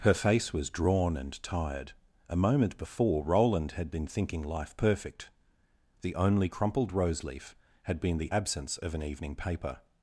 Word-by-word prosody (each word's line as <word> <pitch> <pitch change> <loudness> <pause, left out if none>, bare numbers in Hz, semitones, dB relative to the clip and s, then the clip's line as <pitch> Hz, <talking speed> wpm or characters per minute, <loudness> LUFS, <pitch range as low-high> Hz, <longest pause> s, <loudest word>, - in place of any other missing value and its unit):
Her - - +7
face 110 +2 +3
was 75 -5 -3
drawn 90 0 +3
and 70 -1 -8
tired. 70 -6 -4 0.3
A 85 - -6
moment 110 +4 +4
before, 75 - +1
Roland 85 - +4
had 85 -3 -6
been 80 -2 -4
thinking 90 -5 -3
life 75 0 -6
perfect. 105 -3 0 0.7
The 90 - -4
only 95 +1 +4
crumpled 105 +3 0
rose 90 -4 +1
leaf 65 +1 -10 0.3
had - - -3
been 85 -2 0
the 80 +3 -4
absence 95 -9 -1
of 85 -1 -6
an 80 - -4
evening 75 0 -7
paper. 85 +1 -5
85 Hz, 170 wpm, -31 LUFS, 75-100 Hz, 0.7 s, Her